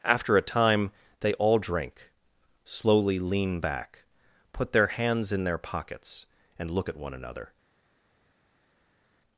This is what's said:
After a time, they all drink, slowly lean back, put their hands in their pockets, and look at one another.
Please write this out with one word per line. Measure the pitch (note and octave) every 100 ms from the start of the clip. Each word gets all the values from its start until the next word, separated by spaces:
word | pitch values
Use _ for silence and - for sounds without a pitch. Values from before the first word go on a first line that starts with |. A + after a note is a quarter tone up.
After | - A#2+ -
a | G2+
time, | - A#2+ A2+ G#2+ G2 _ _ _
they | G#2+
all | - G#2+ A2+
drink, | F#2+ E2+ C2 - - _ _ _ _ _
slowly | - - A2 G#2+ G2+ F#2+
lean | F2+ G2 F#2+ F2
back, | D#2+ C2 - - _ _ _ _ _
put | - B2
their | A2+ G2+
hands | - A#2 A#2 G2+
in | G2
their | F2+ E2+
pockets, | - E2 - - - - - _ _ -
and | E2+
look | F2+ F2+
at | D2
one | C#2+
another. | C2 B1 A#1+ A1 _ _ _ _ _ _ _ _ _ _ _ _ _ _ _ _ _ _